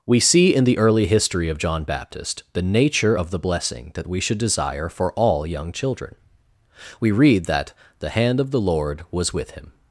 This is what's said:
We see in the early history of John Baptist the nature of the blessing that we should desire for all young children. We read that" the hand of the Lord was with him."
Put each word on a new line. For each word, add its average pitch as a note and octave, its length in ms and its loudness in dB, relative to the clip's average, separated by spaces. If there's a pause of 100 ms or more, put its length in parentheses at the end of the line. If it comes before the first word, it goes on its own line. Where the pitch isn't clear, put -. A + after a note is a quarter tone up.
We A#2+ 140 4
see F3+ 360 6
in C3 80 4
the B2 140 4
early A2 280 4
history F2+ 420 0
of D#2 100 -4
John D#2+ 260 -4
Baptist C2+ 600 -8 (100)
the F2 80 -4
nature A2 540 2
of F2 180 -2
the F#2 80 -4
blessing E2+ 560 -4
that E2 120 -8
we F2+ 140 -4
should G#2+ 180 -2
desire D#2+ 500 -2
for F#2 240 -4
all F#2+ 320 0
young D#2+ 280 -6
children. - 420 -6 (880)
We A2+ 100 2
read G#2 360 4
that" D2 260 -2 (260)
the - 120 -8
hand A#2+ 280 0
of C3+ 120 -2
the C3+ 100 0
Lord D2+ 500 -2
was F2 220 -4
with - 180 -6
him." E2 220 -18 (180)